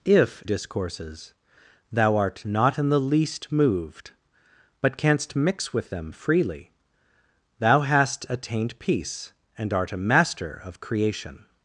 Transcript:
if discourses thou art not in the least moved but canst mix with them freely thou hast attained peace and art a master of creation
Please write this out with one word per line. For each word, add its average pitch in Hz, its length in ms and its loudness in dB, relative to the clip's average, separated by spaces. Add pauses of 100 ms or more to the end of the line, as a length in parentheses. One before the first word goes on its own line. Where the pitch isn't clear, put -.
if 175 380 4
discourses 87 920 -8 (580)
thou 110 240 4
art 98 280 -2
not 110 360 2
in 143 100 0
the 147 100 4
least 143 520 0
moved 101 580 0 (720)
but 135 160 -2
canst 151 380 0
mix 170 360 -2
with 113 200 -4
them 82 240 -8
freely 123 580 -2 (880)
thou 120 220 6
hast 139 480 0
attained 117 500 -6
peace - 540 -4 (240)
and 107 160 -4
art 92 180 0
a 95 60 -8
master 107 680 0
of 92 180 -14
creation - 640 -4 (200)